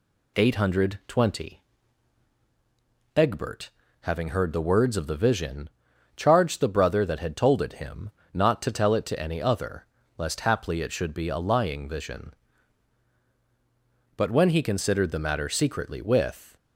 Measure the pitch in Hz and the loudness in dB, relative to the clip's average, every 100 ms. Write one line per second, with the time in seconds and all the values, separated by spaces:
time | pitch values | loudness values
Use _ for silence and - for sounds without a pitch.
0 | _ _ _ - 117 104 110 92 95 101 | _ _ _ 2 2 4 0 2 0 -2
1 | - - 113 - 78 - _ _ _ _ | -4 0 0 0 -12 -14 _ _ _ _
2 | _ _ _ _ _ _ _ _ _ _ | _ _ _ _ _ _ _ _ _ _
3 | _ - 156 - - - - _ _ _ | _ 2 2 2 -8 -10 -18 _ _ _
4 | - 82 80 90 90 82 80 98 127 101 | -4 -2 -2 0 0 0 2 4 4 0
5 | 73 76 113 107 71 69 73 _ _ _ | -4 0 2 2 -4 -10 -14 _ _ _
6 | _ - 143 165 180 - 127 101 90 104 | _ 0 6 6 4 0 0 4 4 2
7 | 95 78 85 76 127 131 69 - 73 78 | 0 -2 -6 0 2 2 -2 -8 -12 -10
8 | 101 _ _ 90 104 113 - 107 104 107 | -14 _ _ 2 2 2 -4 0 2 2
9 | - - 80 80 73 - 64 - _ _ | -2 -6 -6 -2 0 -2 -4 -12 _ _
10 | _ - 80 - 113 110 - 85 71 - | _ -8 -6 -2 0 0 -2 -4 -4 -4
11 | 85 76 82 76 90 123 98 71 71 76 | -4 -4 -4 -4 0 0 0 -6 -8 -8
12 | - 62 - - _ _ _ _ _ _ | -8 -12 -14 -20 _ _ _ _ _ _
13 | _ _ _ _ _ _ _ _ _ _ | _ _ _ _ _ _ _ _ _ _
14 | _ - 101 123 180 165 127 98 - 98 | _ -4 0 4 4 2 0 -2 0 2
15 | 90 80 78 76 73 - 147 - - 69 | 2 0 -2 -2 -2 -2 -2 -2 -8 -8
16 | 101 123 69 - - _ _ | 0 0 0 -6 -20 _ _